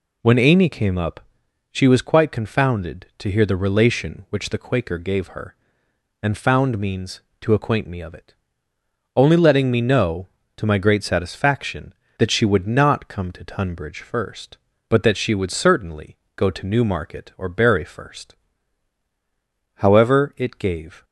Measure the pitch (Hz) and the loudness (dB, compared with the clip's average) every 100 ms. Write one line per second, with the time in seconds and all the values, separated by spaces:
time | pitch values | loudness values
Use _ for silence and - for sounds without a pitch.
0 | _ _ 113 123 131 180 180 - 101 90 | _ _ 2 4 6 4 2 0 -2 -2
1 | 80 - _ _ _ _ _ - 135 127 | -4 -8 _ _ _ _ _ 0 4 4
2 | - 160 156 - 107 - 135 110 87 87 | 4 2 2 -4 -4 0 0 0 -6 -10
3 | - _ 107 101 98 92 98 101 117 - | -18 _ -4 0 0 0 0 2 2 0
4 | 85 - - 104 - 104 - 127 - 85 | -8 -14 -10 -8 -6 -10 -4 -6 -4 -8
5 | 90 98 90 - - _ _ _ _ _ | -4 -4 -4 -12 -18 _ _ _ _ _
6 | _ _ 107 104 - 131 135 107 101 95 | _ _ -4 -2 0 2 0 -2 -6 -8
7 | 92 - _ _ - 104 - 110 - 87 | -10 -16 _ _ 0 0 0 -4 -4 -12
8 | 82 80 _ _ _ _ _ _ _ _ | -14 -18 _ _ _ _ _ _ _ _
9 | _ 127 143 170 160 139 131 120 117 135 | _ 2 6 6 6 6 2 0 2 2
10 | 90 82 92 _ _ - 107 104 104 104 | 0 -4 -12 _ _ -6 0 2 2 0
11 | - 87 87 - 143 139 - 82 80 _ | 0 -4 -4 -2 -2 -2 -8 -14 -18 _
12 | _ - 113 - 110 101 95 120 147 135 | _ -2 -2 2 2 2 0 0 2 0
13 | - - 92 - 90 - 95 82 76 - | -6 -10 -10 -10 -12 -6 -6 -6 -12 -16
14 | - 123 101 - - - _ _ _ 113 | -8 -8 -8 -12 -20 -20 _ _ _ 2
15 | 113 101 - 101 95 - 180 185 98 76 | 2 0 -4 -4 -4 -2 0 0 -4 -14
16 | 78 _ _ - 98 - 95 113 113 85 | -18 _ _ -4 -4 -2 -4 0 0 -2
17 | - - - - 92 90 120 95 82 - | -8 -16 -20 -12 -10 0 2 2 -4 -16
18 | - - - _ _ _ _ _ _ _ | -20 -20 -20 _ _ _ _ _ _ _
19 | _ _ _ _ _ _ _ _ 98 104 | _ _ _ _ _ _ _ _ 4 4
20 | 117 135 143 - 127 _ 98 85 82 - | 4 2 0 -6 -8 _ -6 -6 -10 -20
21 | _ | _